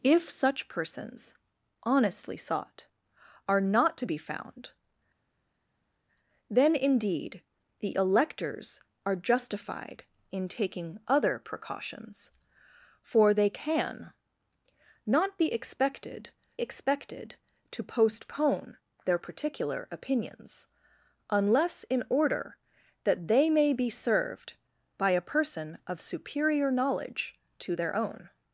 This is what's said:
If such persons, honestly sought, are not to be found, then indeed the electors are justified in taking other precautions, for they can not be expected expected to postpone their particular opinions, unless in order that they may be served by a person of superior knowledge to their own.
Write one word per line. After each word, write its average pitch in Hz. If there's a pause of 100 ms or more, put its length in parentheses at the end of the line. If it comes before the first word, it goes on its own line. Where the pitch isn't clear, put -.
If 311
such -
persons, - (480)
honestly 240
sought, - (600)
are 196
not 214
to -
be 156
found, - (1800)
then 277
indeed 233 (380)
the 202
electors 190 (260)
are 196
justified - (280)
in 185
taking 175
other 226
precautions, - (680)
for 208
they 208
can 190 (920)
not 339
be 320
expected - (300)
expected - (360)
to 214
postpone - (260)
their 175
particular 170
opinions, - (640)
unless 214
in 254
order 269 (460)
that 175
they 285
may 294
be 240
served - (440)
by 190
a 180
person 165
of 180
superior 285
knowledge - (200)
to -
their 165
own. 202 (240)